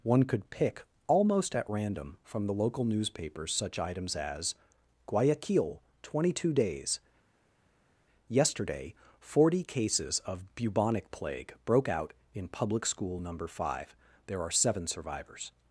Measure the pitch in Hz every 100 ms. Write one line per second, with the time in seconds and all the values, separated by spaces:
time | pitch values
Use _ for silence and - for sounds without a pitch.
0 | 113 127 131 107 - - 139 - - _
1 | - 170 214 196 185 120 - 104 104 92
2 | 71 - - 113 101 101 110 117 117 107
3 | 104 - 78 78 80 - 98 - 87 92
4 | 92 78 73 73 73 - _ _ _ _
5 | - 101 135 151 - 190 78 71 _ _
6 | - 151 175 - 170 139 104 71 - -
7 | _ _ _ _ _ _ _ _ _ _
8 | _ _ _ 113 156 - 101 71 67 -
9 | - _ - 147 160 180 170 131 107 -
10 | 76 - - 92 95 - 117 101 107 110
11 | - - 78 65 - - - 123 135 82
12 | 78 - _ 107 87 - 110 110 - -
13 | 95 90 87 82 85 - 80 65 76 -
14 | _ _ - 95 85 - 123 101 85 -
15 | 78 71 - - - _ _